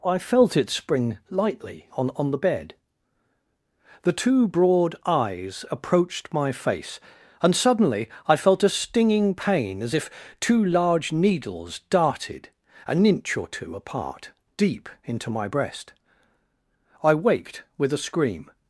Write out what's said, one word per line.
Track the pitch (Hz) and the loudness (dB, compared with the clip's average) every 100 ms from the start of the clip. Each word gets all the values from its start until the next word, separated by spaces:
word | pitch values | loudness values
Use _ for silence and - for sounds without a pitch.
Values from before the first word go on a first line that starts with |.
I | 185 185 | 0 -2
felt | - 247 233 151 | 2 4 4 4
it | 110 | 0
spring | - - 143 120 110 _ | -6 -2 0 0 -4 _
lightly | 185 214 135 95 82 _ | -2 -2 -4 -14 -16 _
on | - 131 | -4 -4
on | - 143 | -2 -4
the | 139 | 0
bed. | 190 113 78 - _ _ _ _ _ _ _ _ _ _ _ - | 0 -2 -8 -20 _ _ _ _ _ _ _ _ _ _ _ -4
The | 175 | -4
two | 170 247 262 226 | 0 2 4 2
broad | 175 180 180 170 - | 2 4 4 2 -2
eyes | - 160 110 90 95 - - | -2 0 0 -4 -10 -12 -10
approached | - - 180 175 - - | -10 2 2 2 -6 -6
my | 151 139 | -2 -2
face, | 127 135 90 - - - - - _ | -2 -2 -4 -6 -18 -20 -20 -20 _
and | 175 | 0
suddenly | 175 254 226 185 107 113 - - | 2 0 2 2 0 -6 -8 0
I | |
felt | 156 196 190 | 4 4 4
a | 196 | 2
stinging | - - 240 226 208 202 | 0 -2 2 2 4 2
pain | 185 - 185 104 95 | 0 0 0 -2 -6
as | 117 | -2
if | 156 - - - - | -4 -4 -16 -20 -6
two | - 233 | 2 2
large | 190 175 175 170 - | 4 2 2 0 0
needles | 160 196 175 117 85 85 - _ | 0 2 0 -4 -12 -12 -16 _
darted, | 185 156 - - 73 - _ _ - - | 2 2 0 -12 -14 -18 _ _ -18 -4
an | 156 | 4
inch | 214 180 - | 4 4 -2
or | - 85 | -8 -8
two | - 82 | -12 -12
apart, | 95 - 135 69 - - _ _ | -12 -10 -8 -8 -12 -20 _ _
deep | - 202 - - - | -2 -2 -2 -12 -16
into | - 117 - | -10 -8 -6
my | 110 101 | -6 -4
breast. | 143 123 - - _ _ _ _ _ _ _ _ _ _ _ | -4 -4 -8 -20 _ _ _ _ _ _ _ _ _ _ _
I | 156 | 2
waked | 156 214 139 - - _ - | 4 2 0 -4 -20 _ -4
with | 139 | -2
a | 147 | -2
scream. | - 175 135 82 71 _ | -4 -2 -2 -4 -14 _